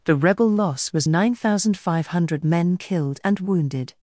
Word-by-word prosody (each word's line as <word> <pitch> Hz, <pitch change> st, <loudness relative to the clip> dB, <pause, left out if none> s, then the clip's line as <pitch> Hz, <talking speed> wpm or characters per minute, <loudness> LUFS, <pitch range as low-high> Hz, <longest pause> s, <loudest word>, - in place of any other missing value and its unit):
The 160 Hz, -, +4 dB
Rebel 195 Hz, +10 st, +3 dB
loss 205 Hz, -10 st, 0 dB
was 160 Hz, -1 st, 0 dB
nine 185 Hz, +10 st, +2 dB
thousand 210 Hz, -3 st, +1 dB
five 165 Hz, -5 st, -2 dB
hundred 165 Hz, -4 st, -2 dB
men 170 Hz, +3 st, +2 dB
killed 170 Hz, -8 st, -4 dB
and 200 Hz, +1 st, +1 dB
wounded. 150 Hz, -9 st, -3 dB
175 Hz, 175 wpm, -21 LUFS, 155-200 Hz, -, The